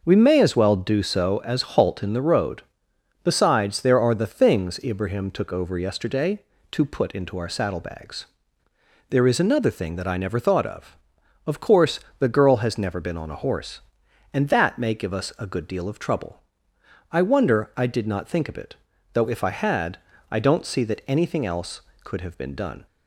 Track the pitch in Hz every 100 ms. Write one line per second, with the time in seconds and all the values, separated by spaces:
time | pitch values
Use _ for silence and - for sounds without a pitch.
0 | - 196 247 302 190 - 104 101 92 107
1 | 98 98 90 101 - 127 - - 92 -
2 | 101 117 147 147 73 - _ _ _ _
3 | _ _ 175 - 185 123 101 - 127 127
4 | 117 107 110 - 254 120 90 - 135 98
5 | 101 101 98 - 101 90 87 90 92 -
6 | 117 135 165 208 _ _ _ - 143 -
7 | 92 101 90 90 85 - 107 90 - -
8 | - - - _ _ _ _ _ _ _
9 | _ 127 123 123 185 294 165 - 82 85
10 | 92 90 95 117 196 180 53 - - _
11 | _ _ _ _ - 147 - 190 160 -
12 | - _ 127 139 139 123 113 107 98 87
13 | 87 82 78 73 160 98 - - _ _
14 | _ _ _ 139 143 247 175 - 117 113
15 | 98 95 - - 98 90 80 92 90 104
16 | - 113 - - _ _ _ _ _ _
17 | _ 165 185 277 208 107 107 - 127 120
18 | 107 101 - 175 143 - - - _ _
19 | _ 120 113 113 95 - 214 127 85 -
20 | _ _ _ 117 123 151 - - 110 107
21 | - 139 175 165 107 87 92 - _ _
22 | - 98 87 - 67 69 92 50 - _